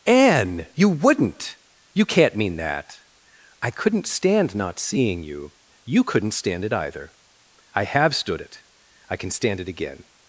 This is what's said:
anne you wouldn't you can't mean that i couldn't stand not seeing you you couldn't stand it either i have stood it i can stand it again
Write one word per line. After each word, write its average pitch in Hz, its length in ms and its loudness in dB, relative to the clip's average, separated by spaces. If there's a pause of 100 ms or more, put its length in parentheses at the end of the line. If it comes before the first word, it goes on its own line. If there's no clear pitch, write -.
anne 135 680 4
you 196 140 6
wouldn't 175 680 2 (360)
you 208 120 4
can't 156 300 4
mean 101 220 -2
that 73 440 -6 (600)
i 120 100 -4
couldn't 214 360 -4
stand 185 480 0
not 95 240 -4
seeing 95 440 -2
you 73 300 -12 (320)
you 185 180 0
couldn't 107 280 -2
stand 92 340 -4
it 110 80 -4
either 76 400 -8 (600)
i 101 100 0
have 143 320 0
stood 82 260 -4
it - 240 -18 (460)
i 95 60 -4
can 92 140 -8
stand 101 300 -2
it 90 80 -8
again 71 380 -10 (220)